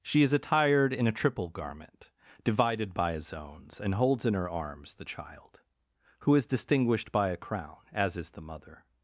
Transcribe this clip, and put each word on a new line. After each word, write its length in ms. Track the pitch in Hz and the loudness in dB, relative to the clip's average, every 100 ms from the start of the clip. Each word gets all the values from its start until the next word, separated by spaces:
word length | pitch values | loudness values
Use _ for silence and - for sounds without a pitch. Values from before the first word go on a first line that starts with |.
She 200 | - 151 | 2 4
is 100 | 139 | 4
attired 600 | 143 - 156 147 143 135 | 4 2 2 4 4 4
in 140 | 127 117 | 2 0
a 40 | |
triple 380 | 113 - - 87 | 2 0 0 -6
garment, 600 | 82 76 71 - _ - _ - - | -6 -8 -10 -16 _ -20 _ -20 -6
divided 500 | - 110 117 113 104 | -2 2 2 0 -4
by 180 | 90 87 | -2 -2
a 100 | 80 | -2
zones, 580 | 78 78 76 76 - - | -8 -10 -12 -16 -18 -6
and 160 | 104 | -2
holds 300 | 98 127 131 | 2 2 2
in 80 | 120 | 0
her 160 | 98 87 | 0 -2
arms 460 | 85 76 71 76 | -4 -6 -10 -16
the 100 | - | -14
child, 560 | - - 78 - - - _ _ _ _ _ _ | -12 -12 -14 -16 -20 -20 _ _ _ _ _ _
who 160 | - | 4
is 120 | 147 - | 4 4
distinguished 680 | 127 - 139 120 113 - | -4 0 2 4 0 0
by 180 | 107 98 | 0 2
a 80 | 87 | -2
crown, 400 | - 104 76 - _ | -6 -8 -8 -18 _
as 240 | 107 98 87 | 0 0 0
is 160 | 80 | -8
the 100 | - | -10
mother. 440 | 80 78 - 78 _ _ | -12 -12 -14 -20 _ _